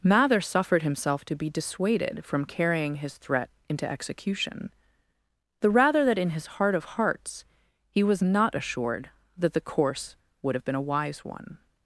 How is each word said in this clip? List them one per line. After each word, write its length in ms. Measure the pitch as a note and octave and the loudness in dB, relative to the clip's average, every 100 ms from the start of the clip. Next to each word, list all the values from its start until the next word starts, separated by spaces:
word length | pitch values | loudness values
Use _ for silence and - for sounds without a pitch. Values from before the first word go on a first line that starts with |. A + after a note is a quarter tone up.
Mather 380 | F3+ G#3 C#4 A3 | 6 6 6 2
suffered 420 | - F#3 F#3+ E3+ | 2 -2 2 2
himself 420 | D3+ C#3+ D3 C#3+ | 2 0 0 -2
to 100 | - | -4
be 140 | D3 D#3 | -6 -4
dissuaded 760 | D#3+ - - F#3+ A#3 - - | -4 -6 -2 0 0 -2 -8
from 200 | - C#3+ | -4 -4
carrying 500 | C#3+ - E3+ E3 D3+ | -2 0 0 2 -2
his 220 | D3 C#3+ - | -4 -8 -10
threat 320 | - C3 - _ _ | -2 -2 -2 _ _
into 200 | D3 D3 | -4 -2
execution, 840 | C#3 - - - G3 - - - _ _ _ _ _ _ _ _ _ | -6 -8 -6 -4 -4 -4 -6 -12 _ _ _ _ _ _ _ _ _
the 100 | G#3 | 4
rather 340 | A3+ C#4+ D4+ | 6 6 4
that 120 | C4+ G#3+ | 2 2
in 140 | F3+ | 0
his 260 | D#3 - - | -2 -8 -2
heart 160 | G3+ | 0
of 120 | F#3 | 0
hearts 600 | - - G#3+ - - - - _ _ _ _ | -2 0 0 0 -8 -14 -18 _ _ _ _
he 120 | G3+ | 0
was 200 | G3+ F#3+ | 2 2
not 340 | F#3 G3+ A3 | 2 4 2
assured 560 | - - - A#2+ A#2 - _ _ - | 0 -4 -4 -4 -4 -8 _ _ -2
that 160 | E3+ | 0
the 80 | D#3 | 0
course 540 | - - C#3 C3+ - - _ _ | -2 0 0 0 -12 -16 _ _
would 140 | C3+ | -4
have 100 | B2+ | -2
been 100 | - | -2
a 60 | C3+ | -4
wise 420 | C#3+ C#3+ D3 D3 | -2 -2 -2 -8
one. 360 | - - - - _ _ | -12 -14 -14 -18 _ _